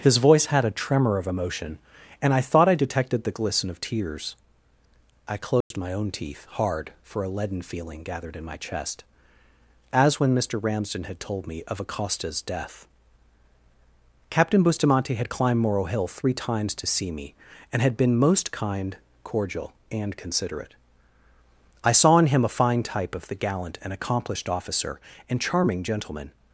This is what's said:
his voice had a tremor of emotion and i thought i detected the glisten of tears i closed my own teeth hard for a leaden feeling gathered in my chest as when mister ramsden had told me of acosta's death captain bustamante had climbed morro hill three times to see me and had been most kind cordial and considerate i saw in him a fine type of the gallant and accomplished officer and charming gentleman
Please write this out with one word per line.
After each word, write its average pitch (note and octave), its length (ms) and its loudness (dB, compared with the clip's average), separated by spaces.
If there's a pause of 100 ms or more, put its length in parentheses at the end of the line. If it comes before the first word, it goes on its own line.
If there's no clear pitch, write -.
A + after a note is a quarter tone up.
his B2+ 160 6
voice D3 300 6
had C#3 180 2
a A2 60 0
tremor A#2+ 480 2
of F2 80 -4
emotion F2+ 500 -4 (460)
and C#3 100 2
i C3 80 2
thought D#3 260 6
i F#3+ 60 6
detected C3 500 0
the G#2 80 -2
glisten G2 380 -2
of E2+ 100 -10
tears F2 560 -6 (920)
i G#2 100 -4
closed - 400 -2
my F#2 160 -6
own G#2 160 -4
teeth D2+ 440 -10
hard E2+ 380 -2 (120)
for - 180 -6
a F#2+ 80 -4
leaden G2 320 -6
feeling E2 400 -10
gathered E2 340 -10
in D#2+ 80 -10
my D#2+ 140 -10
chest - 460 -8 (920)
as C3+ 260 4
when C3 140 4
mister B2 260 0
ramsden G#2 460 -2
had F2 160 -10
told G2 260 -6
me E2 220 -8
of F#2+ 140 -6
acosta's - 580 -6
death - 460 -8 (1400)
captain F3+ 320 4
bustamante C#3 540 4
had A2+ 120 -4
climbed B2 320 2
morro G#2 240 2
hill F#2 240 -2
three - 260 -2
times G#2+ 420 -4
to - 100 -10
see F2+ 260 -4
me C#2+ 220 -10 (360)
and A#2+ 120 0
had B2 160 2
been B2 180 4
most D3 360 2
kind G2 440 -4 (260)
cordial F2+ 520 -6 (180)
and G#2 240 -4
considerate - 600 -8 (1080)
i A#2 80 6
saw D#3+ 240 8
in E3+ 120 8
him C3 180 4
a - 80 -4
fine A#2+ 300 2
type - 300 -4
of F2+ 140 -8
the G2+ 60 -8
gallant F#2+ 480 -4
and F#2+ 100 -6
accomplished A#2 560 -4
officer F2+ 500 -4 (300)
and B2 140 -2
charming A2 420 0
gentleman D#2 480 -6 (220)